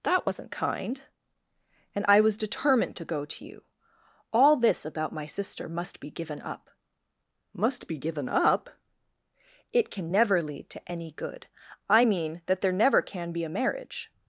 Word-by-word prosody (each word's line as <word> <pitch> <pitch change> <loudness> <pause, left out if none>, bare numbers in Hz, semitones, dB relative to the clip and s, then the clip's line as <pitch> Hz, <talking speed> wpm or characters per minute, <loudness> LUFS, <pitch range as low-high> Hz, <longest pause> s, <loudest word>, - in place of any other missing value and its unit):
"That 365 0 +2
wasn't - - -3
kind." 265 +2 -3 0.9
"And 200 0 -2
I 205 +1 +9
was 215 -1 +3
determined 240 +4 +1
to 165 - -5
go 150 -3 -3
to 150 - -7
you. - - -14 0.7
All 280 +6 +7
this 235 - +3
about 155 0 -3
my 150 -1 -6
sister 200 +6 -2
must 170 +2 -2
be 150 - -9
given 155 -2 -7
up." - - -9 0.8
"Must 225 +8 0
be 160 - -4
given 150 -2 -4
up?" - - +3 1.0
"It 475 -3 +2
can 180 -3 -6
never 200 -3 +4
lead 150 -2 -8
to - - -7
any 165 -3 -6
good. - - -8 0.4
I 230 +3 +7
mean 170 -7 0
that 185 0 +1
there 190 -2 +2
never 220 +9 +5
can 175 -3 -7
be 170 0 -3
a - - -5
marriage." 260 - -3
185 Hz, 170 wpm, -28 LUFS, 160-230 Hz, 1.0 s, I